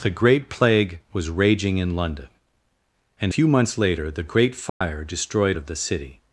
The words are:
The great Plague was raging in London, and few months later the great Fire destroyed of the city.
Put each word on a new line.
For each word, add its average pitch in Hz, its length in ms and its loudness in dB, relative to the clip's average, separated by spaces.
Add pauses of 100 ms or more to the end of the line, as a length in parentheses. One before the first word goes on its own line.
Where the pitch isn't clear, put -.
The 110 80 -2
great 120 400 2
Plague 107 480 2 (160)
was 85 160 -4
raging 95 480 2
in 90 180 -2
London, 80 320 -4 (920)
and 98 120 0
few 156 180 2
months 123 300 2
later 80 320 0
the 85 120 -8
great 123 320 2
Fire 78 480 -6
destroyed 95 540 -2
of 76 80 -8
the 82 100 -10
city. 73 460 -6 (120)